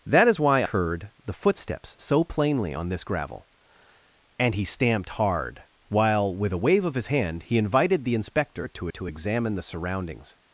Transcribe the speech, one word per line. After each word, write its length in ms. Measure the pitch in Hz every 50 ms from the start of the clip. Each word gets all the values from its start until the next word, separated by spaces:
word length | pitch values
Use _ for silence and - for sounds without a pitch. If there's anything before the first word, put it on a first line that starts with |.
| _
That 220 | - 117 170 226
is 120 | 240 214 156
why 240 | 151 143 135 131
heard 480 | 107 - - 98 87 82 85 85 101 104 _ _ _
the 80 | - 98
footsteps 600 | - - 202 196 - - - 80 - - - - -
so 260 | - - 143 151 170
plainly 500 | - - - 147 147 147 127 104 80 67
on 140 | 73 85 87
this 160 | 92 87 -
gravel." 440 | - 101 82 73 64 58 50 - _ _ _ _ _ _ _ _ _ _ _ _ _ _ _ _ _ _ -
And 160 | 127 123 101
he 100 | 104 101
stamped 460 | - - - 127 120 113 104 90 -
hard, 540 | - - 110 101 90 80 67 60 - - - _ _ _ _ _
while 460 | 104 107 110 110 107 107 101 98 90
with 180 | 95 104 98
a 60 | 92 87
wave 260 | 92 139 185 208 185
of 100 | 170 127
his 140 | 131 110 -
hand 360 | 139 143 104 82 80 85 -
he 140 | - 117 113
invited 460 | 107 101 92 131 165 180 95 82 120
the 100 | 127 117
inspector 540 | 110 104 - _ 151 147 - _ - 82 -
to 200 | _ - 92
to 180 | 85 - - 95
examine 480 | 87 78 78 80 101 107 120 117 110 104
the 80 | 92
surroundings. 760 | - - - 82 82 90 92 95 92 82 71 55 - - - _ _ _